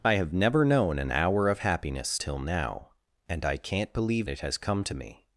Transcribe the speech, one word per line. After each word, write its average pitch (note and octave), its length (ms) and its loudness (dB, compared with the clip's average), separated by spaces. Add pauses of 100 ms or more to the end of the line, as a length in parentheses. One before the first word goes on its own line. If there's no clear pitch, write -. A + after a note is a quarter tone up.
I A2 120 4
have E2+ 180 0
never A#2+ 320 4
known A#2 320 4
an C2+ 140 -2
hour F#2+ 360 2
of G2+ 120 2
happiness D#2 580 -2
till C#2 240 -4
now, D2 520 -4 (360)
and D#2+ 160 -4
I C#2+ 140 -2
can't G2 340 -4
believe A2+ 380 -2
it C#2 120 -6
has C#2+ 160 -4
come G2+ 280 -2
to - 100 -6
me. A#1+ 420 -14